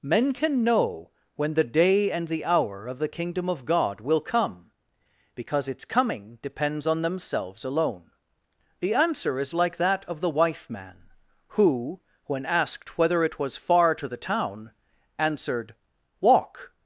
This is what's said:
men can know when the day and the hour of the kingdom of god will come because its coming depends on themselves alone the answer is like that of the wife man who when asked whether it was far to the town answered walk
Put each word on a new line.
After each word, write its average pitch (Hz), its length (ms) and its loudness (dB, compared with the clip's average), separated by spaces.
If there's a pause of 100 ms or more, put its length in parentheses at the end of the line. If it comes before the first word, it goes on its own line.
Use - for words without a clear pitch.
men 220 320 2
can 277 300 0
know 123 480 0 (240)
when 151 180 -2
the 151 100 4
day 185 480 2
and 170 160 -4
the 160 160 -4
hour 113 440 0
of 127 120 -8
the 151 80 -2
kingdom 175 420 -4
of 143 160 -4
god 117 360 0
will 147 200 2
come 156 500 -2 (640)
because 139 320 -2
its 131 180 -6
coming 120 560 -2
depends 147 460 -4
on 160 140 0
themselves 143 640 -2
alone 131 480 -2 (680)
the 190 160 -2
answer 254 440 0
is 139 140 -2
like 175 240 0
that 190 280 0
of 156 160 -8
the 180 80 0
wife 156 400 0
man 95 280 -12 (520)
who 151 500 2 (260)
when 135 200 -4
asked 165 520 -2
whether 165 260 2
it 160 140 -2
was 139 200 -2
far 170 380 4
to 151 120 -8
the 120 100 -8
town 113 540 -6 (480)
answered 139 560 -2 (440)
walk - 540 4 (120)